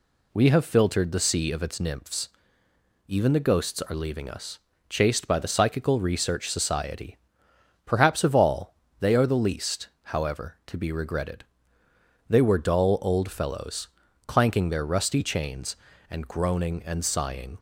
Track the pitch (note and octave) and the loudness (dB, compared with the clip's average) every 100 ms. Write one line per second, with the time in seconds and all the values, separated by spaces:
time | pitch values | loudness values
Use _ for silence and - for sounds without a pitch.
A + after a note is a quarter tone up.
0 | _ _ _ G2+ C3+ D#3 - A#2 G#2+ F#2+ | _ _ _ 2 4 4 4 4 4 2
1 | F2 F2+ - F2 D#2 D2+ D#2+ - E2+ C#2 | 0 0 0 0 -2 -2 -6 -4 -4 -6
2 | - - - _ _ _ _ _ _ _ | -8 -10 -10 _ _ _ _ _ _ _
3 | - G2 A#2 D3+ C#3 F2+ - - - D#2 | -4 0 2 2 2 2 0 -8 -8 -6
4 | D#2+ D2 C#2 - - - _ _ _ - | -6 -6 -10 -12 -14 -16 _ _ _ 0
5 | G#2+ A#2+ - E2+ - - A2 C3 C#3 C3 | 2 2 0 -2 0 0 0 0 -2 0
6 | F2+ F2+ - E2+ - - - D2 C#2+ D2 | 0 0 -2 -4 -4 -4 -2 -2 -4 -10
7 | - - _ _ _ _ _ _ - A2+ | -14 -16 _ _ _ _ _ _ -4 4
8 | D#3 - E3 C3+ E2 C2 - _ _ _ | 4 4 2 6 6 2 -8 _ _ _
9 | G2 A#2 C3 C3 G#2+ - - - - _ | 2 4 4 2 0 -2 -6 -8 -12 _
10 | - D#2 D#2 D2 - _ - F2 E2+ D#2+ | -6 -2 -2 -4 -10 _ -12 -6 -4 -4
11 | D#2 D#2+ C#2 - - _ _ _ _ _ | -4 -4 -4 -12 -20 _ _ _ _ _
12 | _ _ _ A2+ A#2+ F#2 D#2+ F2 F#2 G2+ | _ _ _ 4 6 2 2 4 4 2
13 | G2 F#2 F#2 - C#2+ - - - - _ | 2 0 0 -4 -6 -4 -8 -10 -12 _
14 | _ _ - - A#2+ G#2+ F2 D#2+ D2+ F#2 | _ _ 0 4 4 2 0 -2 0 -2
15 | - C#3+ - - D2 C2 D2+ - _ _ | 0 -2 -2 -4 -4 -8 -12 -14 _ _
16 | _ E2 D2+ E2 F2+ F2+ E2+ E2+ E2 E2+ | _ -10 -8 -2 0 0 -2 -4 -6 -4
17 | D#2+ - C#2 C2 C2 D2+ | -2 -2 -4 -8 -12 -14